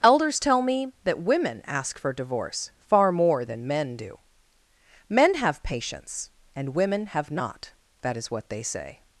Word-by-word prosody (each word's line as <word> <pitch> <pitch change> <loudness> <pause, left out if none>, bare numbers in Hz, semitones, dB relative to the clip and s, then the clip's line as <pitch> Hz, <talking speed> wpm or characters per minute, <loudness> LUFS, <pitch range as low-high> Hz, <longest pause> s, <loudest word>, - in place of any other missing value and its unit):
Elders 290 +5 +8
tell 255 -3 +4
me 260 +1 0 0.2
that 180 - 0
women 275 - +1
ask 140 -2 -3
for 135 - -2
divorce 130 -1 -5
far 200 -2 +6
more 170 -7 +3
than 115 +1 -9
men 145 -3 -2
do. 110 -2 -12 0.9
'Men 290 - +7
have 150 - 0
patience, 120 -4 -6 0.2
and 135 0 -6
women 200 +3 +1
have 150 -5 -3
not,' 150 - -6 0.3
that 125 -2 -3
is 115 0 -7
what 115 -2 -6
they 105 +2 -7
say. - - -6
155 Hz, 165 wpm, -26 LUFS, -, 0.9 s, Elders